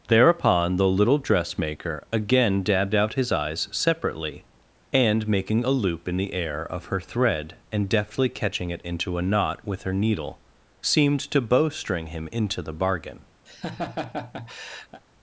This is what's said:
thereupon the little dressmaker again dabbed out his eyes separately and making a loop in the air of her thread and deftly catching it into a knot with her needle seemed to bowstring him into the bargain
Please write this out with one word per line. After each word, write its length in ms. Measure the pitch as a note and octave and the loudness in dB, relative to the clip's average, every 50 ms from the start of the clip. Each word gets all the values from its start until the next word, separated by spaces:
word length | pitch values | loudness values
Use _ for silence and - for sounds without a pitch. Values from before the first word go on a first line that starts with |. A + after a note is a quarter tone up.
| _ | _
thereupon 680 | - A#2 A2 B2 D#3+ E3+ E3+ - A#2 F#2+ F2 E2+ F2 F#2 | 4 6 6 6 6 4 4 2 2 4 4 2 2 2
the 120 | F2+ F#2+ | 4 4
little 300 | F#2+ F#2+ F#2 G#2 A2+ C#3 | 4 4 4 4 4 4
dressmaker 840 | D3+ - - G#2+ F2+ E2 - - - E2+ D2+ D#2 - - E2+ D#2 D2 - _ | 2 2 2 2 2 2 0 -2 -2 -2 -2 -4 -4 -6 -6 -6 -6 -6 _
again 520 | - A2+ G#2 G2+ B2+ B2+ B2 G#2 G2 G2 F#2 | -4 -4 0 2 2 4 4 2 2 0 2
dabbed 320 | G2+ G2 F#2 G2 G2 G#2+ | 2 2 2 2 2 2
out 180 | G2+ G#2 A2 - | 0 0 0 0
his 180 | C3+ B2+ - | -4 -2 0
eyes 380 | G2 D#2 D2 D#2 D#2+ - - - | 0 -2 -2 -4 -4 -6 -6 -6
separately 760 | - - - E3 E3 D#3+ - F2 - D2+ E2 D2+ C#2+ - - _ _ _ _ _ _ _ _ _ | -6 0 0 0 0 0 -2 -4 -4 -4 -8 -8 -8 -10 -18 _ _ _ _ _ _ _ _ _
and 360 | - C3+ B2 A2 G#2+ A2 A2 | 2 4 4 4 4 2 2
making 360 | G#2+ G#2 G2 F#2+ - A2 A2+ B2 | 2 0 0 0 0 0 0 2
a 60 | B2+ | 2
loop 380 | C#3 C3 G#2 F#2 E2+ D#2+ - | 0 2 2 0 -2 -2 -4
in 100 | F2+ F2 | -2 -2
the 160 | F2+ G2 - - | -2 -2 -2 -2
air 320 | F#2 E2+ D#2 D2 D2+ D#2 | -4 -4 -4 -4 -6 -6
of 200 | - - F2+ - | -6 -8 -8 -6
her 140 | - G2 F#2 | -4 -4 -4
thread 580 | - - - A#2+ B2+ A2+ F2 D2+ D#2 D#2+ - - _ _ | -4 -4 -2 0 2 2 2 0 -4 -8 -14 -20 _ _
and 160 | - G#2 G2+ | -2 -2 0
deftly 420 | F#2+ A2+ G#2 G#2 - - - C3 B2+ | 2 2 0 0 -2 0 0 0 0
catching 400 | - - A2+ G2 - - F2+ F2 | 0 -2 -4 -2 -2 -2 -4 -4
it 120 | F2 - | -4 -6
into 360 | - F2 F2 E2+ - F#2+ F2 | -6 -6 -4 -4 -4 -2 -2
a 40 | F2 | 0
knot 440 | F2+ F#2+ G#2 G#2 F2+ D#2 - - - | 0 2 2 2 2 0 -2 -6 -6
with 180 | G2+ G2 - - | -6 -6 -4 -2
her 100 | F#2+ F#2+ | -2 0
needle 460 | F#2+ G#2 A2+ G#2+ E2 D2 C#2 - - _ _ _ _ _ _ _ _ | 2 2 2 0 0 -4 -8 -10 -12 _ _ _ _ _ _ _ _
seemed 380 | - - - D#3 D3 C#3+ C#3+ C#3 | -4 0 2 4 4 4 2 0
to 220 | - - - C#3+ | -2 0 0 0
bowstring 680 | B2 A2 B2 C3 D#3+ D#3 - - - - F#2+ E2+ D#2+ | 2 4 2 4 4 2 -2 -6 -4 -2 -2 -2 -2
him 200 | D#2+ D#2+ E2 D#2+ D#2 | -6 -6 -6 -6 -4
into 300 | - A#2 G#2+ G2 - - | -2 -2 -2 -2 -2 -6
the 120 | D#2+ E2 D#2+ | -6 -8 -4
bargain 520 | E2 F#2 F#2 F#2+ E2+ D2+ D2+ A#1 G1+ - _ _ _ _ - - - - E3 - - E3+ - - E3 - - - D3+ - - - - A#2 - - - - - - - - _ - - _ _ _ _ | 0 0 0 0 -2 -4 -10 -14 -14 -20 _ _ _ _ -20 -14 -10 -10 -10 -6 -6 -8 -6 -6 -8 -8 -6 -8 -10 -10 -10 -12 -14 -14 -12 -16 -16 -14 -14 -14 -16 -18 _ -20 -20 _ _ _ _